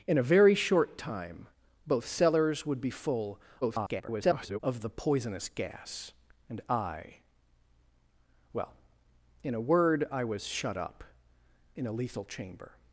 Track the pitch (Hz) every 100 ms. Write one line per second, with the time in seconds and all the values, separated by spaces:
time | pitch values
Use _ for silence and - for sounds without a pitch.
0 | - 151 123 180 202 202 - 180 151 -
1 | - 104 87 85 - _ _ _ - 127
2 | - - 170 160 156 147 151 131 123 -
3 | 156 120 104 98 - - 120 113 101 95
4 | 101 110 180 156 - 101 135 120 107 -
5 | 156 139 117 92 - - 92 - - -
6 | - _ _ _ - 113 - 120 95 80
7 | - - _ _ _ _ _ _ _ _
8 | _ _ _ _ _ 113 - - - _
9 | _ _ _ _ 143 113 117 170 170 151
10 | 147 135 120 101 - - 123 92 85 -
11 | - _ _ _ _ _ _ - 120 113
12 | 123 110 98 - 95 - - - _